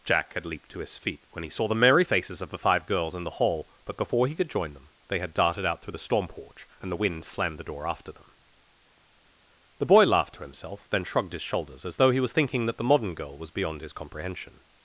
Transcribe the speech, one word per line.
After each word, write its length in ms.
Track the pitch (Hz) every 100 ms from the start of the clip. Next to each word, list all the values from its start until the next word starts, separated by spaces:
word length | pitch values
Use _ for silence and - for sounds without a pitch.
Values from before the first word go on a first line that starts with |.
Jack 300 | - 82 -
had 120 | 90
leaped 240 | 85 80 _
to 100 | 87
his 180 | 78 -
feet 280 | - 76 _
when 120 | 85
he 60 | 80
saw 180 | - 110
the 80 |
merry 280 | 110 123 147
faces 400 | 175 95 - 87
of 100 | 85
the 80 | 90
five 280 | 101 90 -
girls 280 | 95 82
in 100 | 90
the 140 | 82 -
hall, 300 | 117 80 - _
but 120 | - -
before 300 | 104 120 127
he 80 |
could 140 | 160 160
join 240 | 104 82
them, 160 | 71 69 _ -
they 100 | 95
had 140 | 87
darted 320 | 80 85 85
out 160 | 92 82
through 140 | -
the 40 | 92
storm 300 | - 113 90
porch, 420 | - - - - -
and 100 | 95
the 60 | 87
wind 260 | 101 82
slammed 340 | 82 - 90 78
the 60 |
door 240 | 80 73 80
after 240 | 85 -
them. 200 | - - _ _ _ _ _ _ _ _ _ _ _ _ _ _ _
The 80 | 131
boy 200 | 202 170
laughed 300 | 92 73 -
to 80 |
himself, 460 | 71 71 82 101 -
then 140 | 101
shrugged 300 | 90 131 92
his 80 | 85
shoulders 440 | - 98 73 67 90
as 120 | -
though 140 | 131
he 80 | 127
was 120 | 123
thinking 340 | - 143 127 117
that 120 | -
the 60 |
modern 300 | 120 143 104
girl 240 | 82 71 71
was 140 | 80
beyond 300 | - 87 76
his 120 | 78
comprehension. 680 | - 76 78 87 90 - - _ _